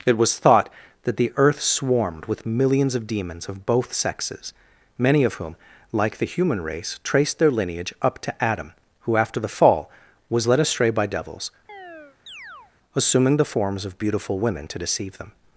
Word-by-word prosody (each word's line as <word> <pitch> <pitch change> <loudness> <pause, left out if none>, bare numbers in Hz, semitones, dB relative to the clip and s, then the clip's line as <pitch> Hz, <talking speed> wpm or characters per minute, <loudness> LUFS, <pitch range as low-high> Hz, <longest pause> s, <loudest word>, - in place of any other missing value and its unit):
It 125 -2 +4
was 115 -1 +3
thought - - +6 0.4
that - - -3
the 120 -1 +1
earth 145 +2 +4
swarmed 115 - +1
with 110 - -6
millions 135 +3 +1
of 120 -3 -3
demons 90 -6 -6
of 95 0 -11
both 120 +1 0
sexes, - - -3 0.4
many 135 +3 +4
of 120 - 0
whom, 80 0 -10 0.3
like 110 -1 -1
the - - 0
human 170 - -1
race, 80 0 -7
traced 140 +1 +1
their 155 -2 +5
lineage 90 -7 -4
up - - 0
to - - -4
Adam, - - -3 0.3
who 115 -1 0
after 110 0 +1
the - - -5
fall - - +4 0.4
was 115 0 0
led 125 +3 +5
astray 125 -6 +3
by 110 -2 0
devils, 100 - -7 1.4
assuming 130 +3 +4
the 150 - +3
forms 100 -4 -3
of 95 -2 -11
beautiful 105 -2 -3
women 90 -10 -3
to - - -8
deceive 95 +3 -3
them. - - -15
115 Hz, 175 wpm, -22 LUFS, 100-130 Hz, 1.4 s, thought